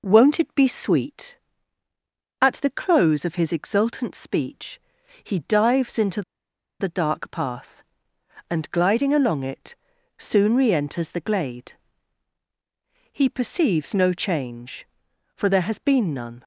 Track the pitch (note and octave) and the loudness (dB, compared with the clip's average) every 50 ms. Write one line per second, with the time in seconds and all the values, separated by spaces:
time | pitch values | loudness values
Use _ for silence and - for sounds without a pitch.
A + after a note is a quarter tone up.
0 | - F#3+ F#3+ A3 B3+ C#4+ D4+ - D#4+ _ _ - C4+ B3+ - - - - F3 C#3 | 2 6 8 8 8 8 4 2 -4 _ _ 2 2 2 0 -4 -2 0 0 0
1 | A#2+ D4 _ - - - - _ _ _ _ _ _ _ _ _ _ _ _ _ | 0 -2 _ -14 -18 -18 -18 _ _ _ _ _ _ _ _ _ _ _ _ _
2 | _ _ _ _ _ _ _ _ C4+ C#4 - - - C4 _ - - - F4 C#4 | _ _ _ _ _ _ _ _ 0 0 0 0 -4 -4 _ -2 0 2 4 4
3 | F3+ D#3 D3+ D3 - E3+ - - E3+ D#3 E3+ D#3 - - - G3+ G#3+ A#3 - - | 4 4 2 0 -2 -4 -2 -2 -2 -2 -2 -6 -6 -2 0 0 0 0 -2 -6
4 | E3 - - - - - - E3 C3 C3 - _ - - - _ _ _ _ _ | -8 -8 -8 -12 -8 -4 -2 -2 -2 -4 -8 _ -16 -18 -18 _ _ _ _ _
5 | _ _ - - _ - G3+ E3+ - - G#3+ G#3 G#3+ A#3 B3+ C4+ B3+ - - - | _ _ -20 -20 _ -4 -4 -4 -2 0 2 2 4 4 2 2 0 -2 -2 -2
6 | G#3+ G3 - G#3+ F#3+ _ _ _ _ _ _ _ _ _ _ _ G#3 F3 _ F#3+ | -2 0 -2 -4 -8 _ _ _ _ _ _ _ _ _ _ _ -8 -4 _ -2
7 | E3 D3+ - - - - - F3 D3+ C3 B2 C3 - - - - _ _ _ _ | 0 0 -2 -4 -6 -12 -6 -6 -6 -6 -6 -10 -14 -20 -20 -20 _ _ _ _
8 | _ _ _ _ _ _ _ - _ _ F3+ D#3+ D#3 - - F3 F3 F#3+ G#3+ A#3+ | _ _ _ _ _ _ _ -20 _ _ -4 -4 -4 -2 -2 0 2 2 2 0
9 | C#4+ C#4 D4 D4 C#4 A3 D#3+ C#3 C3 C3+ - _ _ - - _ _ _ _ _ | 0 2 2 2 2 2 0 -2 -4 -6 -8 _ _ -20 -20 _ _ _ _ _
10 | _ _ _ - - - - G3+ G3+ G#3+ A#3 B3+ C4+ A#3+ F3+ D3 C#3+ C#3+ - F3 | _ _ _ -14 -8 0 2 2 4 4 2 2 2 2 2 0 -2 -4 -4 -6
11 | E3 - - F3 _ - G#3+ F#3+ D#3 B2+ A#2+ B2 - - - _ _ _ _ _ | -6 -6 -6 -8 _ -2 -2 -2 -2 -4 -8 -12 -14 -18 -20 _ _ _ _ _
12 | _ _ _ _ _ _ _ _ _ _ _ _ _ _ _ _ _ _ _ _ | _ _ _ _ _ _ _ _ _ _ _ _ _ _ _ _ _ _ _ _
13 | _ _ _ - C#4 B3+ _ - A#3+ - - - E4+ A#3 F3+ D#3 - - - F#3+ | _ _ _ 0 0 0 _ -2 -6 -4 0 0 2 2 2 0 -2 -2 0 2
14 | F#3 F#3 F3 - - - F3 D3 C3 B2 A#2+ A#2+ A#2+ B2 - - - _ _ _ | 2 2 0 -2 -2 -2 -2 -2 -4 -6 -10 -12 -14 -14 -16 -18 -20 _ _ _
15 | _ _ _ _ _ _ _ _ - F#3+ F#3+ F#3+ E3 F#3+ A3 - _ C#4+ C#4 C4 | _ _ _ _ _ _ _ _ 0 2 2 2 0 0 -6 -2 _ 0 2 2
16 | A3 E3+ C#3+ C3 A#2+ A#2+ A#2 B2 - | 0 -2 -4 -6 -8 -10 -12 -14 -18